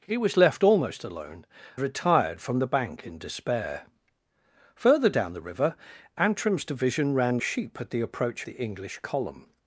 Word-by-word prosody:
He 220 +3 -2
was 205 -5 0
left 180 +1 +6
almost 195 - +4
alone, - - -11 0.3
retired 140 +5 +2
from 125 -1 -3
the 130 - +1
bank 125 -2 -2
in 80 - -13
despair. - - -5 0.9
Further 255 -2 +5
down 95 - -1
the 90 - -11
river - - -2 0.4
Antrim's 200 -5 +1
division 140 +1 0
ran 125 -2 +2
sheep 235 - -4
at - - -8
the 120 - -2
approach 120 +1 -4
the - - -13
English 100 -5 -8
column. - - -6
140 Hz, 155 wpm, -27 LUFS, 125-200 Hz, 0.9 s, left